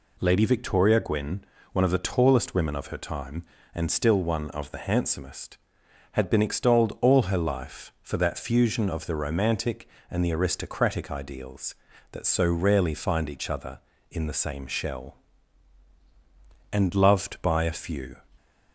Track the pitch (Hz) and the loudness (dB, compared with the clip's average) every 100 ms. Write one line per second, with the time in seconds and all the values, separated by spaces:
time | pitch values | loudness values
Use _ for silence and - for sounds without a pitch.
0 | _ _ 90 92 107 120 - 92 101 110 | _ _ 2 4 4 0 0 2 4 4
1 | - 76 71 98 - _ _ 95 92 90 | 2 -4 -4 -6 -8 _ _ 0 2 2
2 | - - 127 131 - - 78 73 - - | -2 2 4 4 2 -2 -2 -4 -6 -10
3 | - 76 67 78 - _ _ - 85 - | -6 -8 -6 -8 -10 _ _ -4 -4 2
4 | 117 101 82 80 76 73 69 71 - 110 | 2 4 2 -2 -2 -6 -8 -8 -2 -2
5 | - - 67 - - - _ _ _ _ | -2 -6 -8 -16 -18 -20 _ _ _ _
6 | _ - 98 104 104 - 123 117 113 - | _ -2 2 2 2 2 4 4 4 2
7 | 127 135 92 92 82 65 71 - - _ | 4 4 4 0 0 -4 -8 -14 -20 _
8 | - 90 87 - - 120 120 113 101 78 | -6 0 0 -2 0 2 2 2 -2 -2
9 | - 78 73 80 110 117 120 113 - - | -4 -4 -2 0 2 0 -2 -6 -14 -20
10 | _ 90 87 80 87 - - - 117 92 | _ -2 0 0 0 -2 -8 -2 0 0
11 | - 71 69 65 65 65 - - _ - | -6 -8 -8 -12 -12 -12 -14 -14 _ -20
12 | _ - - - 87 85 98 101 90 78 | _ -8 -4 0 2 4 4 4 2 -2
13 | - 82 73 71 - 73 69 67 _ _ | -2 0 -2 -6 -6 -6 -6 -14 _ _
14 | _ - 78 - - 69 67 - 78 65 | _ -4 -4 -4 -6 -6 -8 -6 -6 -6
15 | 67 - _ _ _ _ _ _ _ _ | -10 -18 _ _ _ _ _ _ _ _
16 | _ _ _ _ - - _ 104 95 98 | _ _ _ _ -20 -20 _ 0 0 4
17 | 98 101 - - 90 80 82 - - 73 | 4 4 0 -4 0 2 0 -4 -6 -6
18 | 65 64 _ _ _ _ _ | -8 -14 _ _ _ _ _